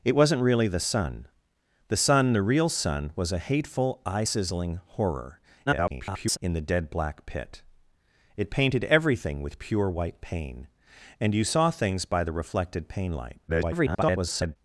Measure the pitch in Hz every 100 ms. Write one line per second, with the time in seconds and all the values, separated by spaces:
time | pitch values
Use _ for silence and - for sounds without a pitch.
0 | 139 135 151 143 123 120 110 90 - 117
1 | 78 57 62 _ _ _ _ _ _ 107
2 | - 139 127 113 98 143 160 - 92 71
3 | 76 85 85 92 - 143 147 - 131 -
4 | - 101 110 113 90 87 87 82 _ -
5 | 101 69 64 - _ _ 135 139 - 67
6 | - 95 - - 92 82 76 87 78 87
7 | 76 - - 71 58 - - - _ _
8 | _ _ _ - 101 - 135 127 - 156
9 | 160 120 - 71 71 - - 107 98 85
10 | 85 - - 87 71 62 67 _ _ -
11 | - - 107 104 107 160 165 - 101 95
12 | - 90 82 80 78 101 87 90 80 -
13 | 92 78 60 - - 82 85 120 143 85
14 | - 90 85 - 87 -